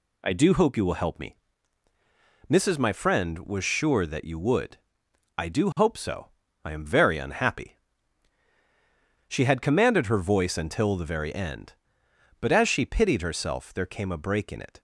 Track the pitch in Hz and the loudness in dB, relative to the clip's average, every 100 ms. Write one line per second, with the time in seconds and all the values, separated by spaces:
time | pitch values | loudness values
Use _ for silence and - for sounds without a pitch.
0 | _ _ 98 95 165 160 156 113 92 82 | _ _ -6 4 4 6 4 4 0 0
1 | 85 - 69 _ _ _ _ _ _ _ | -4 -4 -14 _ _ _ _ _ _ _
2 | _ _ _ _ _ 175 202 151 117 - | _ _ _ _ _ 2 2 0 0 0
3 | 185 160 85 82 - 98 - - 156 123 | 0 0 -2 -6 -6 -4 -2 0 2 2
4 | 82 78 - 82 101 113 - - _ _ | 0 -4 -8 -4 0 0 -2 -14 _ _
5 | _ _ _ - 85 101 196 156 220 - | _ _ _ -8 -4 0 0 2 0 0
6 | - - - _ _ _ - 78 73 127 | -8 -8 -12 _ _ _ -10 -8 0 4
7 | 143 76 67 - 127 - - _ _ _ | 4 2 -6 -2 -2 -4 -16 _ _ _
8 | _ _ _ _ _ _ _ _ _ _ | _ _ _ _ _ _ _ _ _ _
9 | _ _ _ - 127 131 - 156 240 208 | _ _ _ 0 0 2 2 4 4 2
10 | 104 110 87 101 90 - 80 - 104 95 | 0 0 2 2 2 -2 -6 0 0 0
11 | 80 82 76 92 87 58 50 _ _ _ | -2 -4 -4 -6 -6 -8 -14 _ _ _
12 | _ _ _ _ 117 180 233 - 117 - | _ _ _ _ 2 2 2 0 -2 2
13 | 214 113 85 76 87 65 - - 92 - | 2 2 -2 -4 -6 -6 -8 -8 -6 -6
14 | 95 85 92 104 - 58 50 - | -6 -6 -2 -2 -4 -12 -14 -18